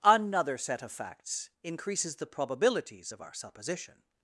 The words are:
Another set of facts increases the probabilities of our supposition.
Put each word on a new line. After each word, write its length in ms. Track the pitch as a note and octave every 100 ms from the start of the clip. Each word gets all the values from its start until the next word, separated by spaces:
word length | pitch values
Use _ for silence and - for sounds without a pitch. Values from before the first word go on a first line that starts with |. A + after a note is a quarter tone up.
Another 540 | G#3 A3 G#3 G3 D3+ B2+
set 240 | - B2
of 100 | A#2
facts 600 | - G2+ - - - - _
increases 520 | E3+ E3 - G3 E3+
the 100 | C#3+
probabilities 880 | D3+ - C3 C3+ A3+ G#3 - G2 F2
of 80 | G#2+
our 140 | D2
supposition. 720 | - G#2 - A2+ F3 - - _ _